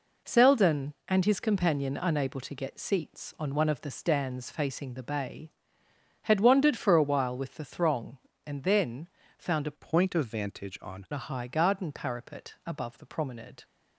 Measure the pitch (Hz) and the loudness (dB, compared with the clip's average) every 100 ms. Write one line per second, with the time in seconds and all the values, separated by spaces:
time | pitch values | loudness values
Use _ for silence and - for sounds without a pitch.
0 | _ _ - 233 262 254 185 147 139 - | _ _ 0 6 6 8 4 2 -4 -8
1 | - 190 185 202 - 202 180 143 139 139 | 0 2 2 0 0 2 2 2 -2 -2
2 | 170 151 135 135 - 139 139 - - 190 | 0 0 -2 -4 -10 -8 -8 -8 -2 -2
3 | 156 - - - 147 143 156 147 147 - | -2 -14 -18 -8 -4 0 0 0 -6 -4
4 | - 143 135 127 - - 143 - 135 127 | 0 0 0 -6 -8 -4 -4 -4 -8 -8
5 | 120 147 127 123 156 _ _ _ _ _ | -6 -4 -6 -10 -16 _ _ _ _ _
6 | _ _ - 208 226 269 294 240 - 165 | _ _ 0 4 6 6 4 2 4 4
7 | 143 143 127 127 135 - 151 - 165 127 | 4 0 0 -4 -6 -8 -12 0 0 0
8 | 113 131 _ _ - 143 151 208 139 120 | -6 -16 _ _ -10 -4 0 2 0 -4
9 | 170 _ _ _ - 156 147 - - 165 | -12 _ _ _ -2 0 -2 -8 0 2
10 | 190 170 120 110 101 - 98 - 95 95 | 2 0 -2 -2 -4 -6 -10 -10 -12 -12
11 | 98 143 - 131 123 156 175 196 165 - | -10 -10 -6 -8 -4 0 2 0 -6 -6
12 | 143 120 - - - - - 143 120 _ | -6 -6 -10 -16 -16 -14 -10 -6 -8 _
13 | - - 139 117 117 131 - _ _ | -10 -6 -6 -6 -14 -18 -20 _ _